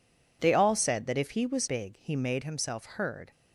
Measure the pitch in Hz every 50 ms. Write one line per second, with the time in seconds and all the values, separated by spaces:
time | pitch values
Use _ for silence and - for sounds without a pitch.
0 | _ _ _ _ _ _ _ _ - 170 127 156 196 208 220 - - - 123 110
1 | 113 127 123 139 139 - - 220 240 247 269 262 - - 139 117 104 95 104 _
2 | _ - 151 135 127 127 127 131 131 156 156 143 - - 120 110 - - - -
3 | 202 147 107 98 87 - _ _ _ _